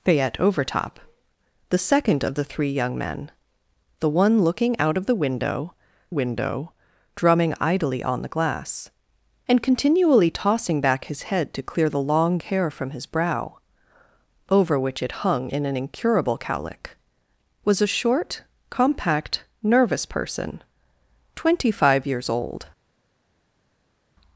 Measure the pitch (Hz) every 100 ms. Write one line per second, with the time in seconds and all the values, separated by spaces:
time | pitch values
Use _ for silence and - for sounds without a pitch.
0 | - 151 131 - 196 185 131 - - -
1 | - _ _ _ _ _ _ 185 - 285
2 | 285 147 - 143 143 - 143 139 123 127
3 | 87 78 143 _ _ _ _ _ _ _
4 | 156 151 202 226 170 - 240 240 156 165
5 | 196 220 139 127 113 104 170 _ _ _
6 | _ 156 123 117 107 123 165 _ _ _
7 | _ - 170 170 165 - 156 185 151 127
8 | - 123 - 160 160 80 - - - _
9 | _ _ _ _ - 254 254 254 285 339
10 | 349 254 170 - 202 226 - 151 135 131
11 | - 147 - 190 147 - - - 156 147
12 | 139 156 170 175 - 190 170 - 135 139
13 | - 160 170 123 - - _ _ _ _
14 | _ _ _ _ _ 196 165 139 131 131
15 | 127 - 196 135 131 147 143 135 135 -
16 | 233 214 131 117 - 82 80 - - -
17 | _ _ _ _ _ _ - 196 208 -
18 | 233 262 - - _ _ _ - 262 294
19 | 175 151 - - - _ 208 240 208 139
20 | - - - - - - _ _ _ _
21 | _ _ _ - 320 339 240 202 143 135
22 | 139 123 - 120 67 - - _ _ _
23 | _ _ _ _ _ _ _ _ _ _
24 | _ _ _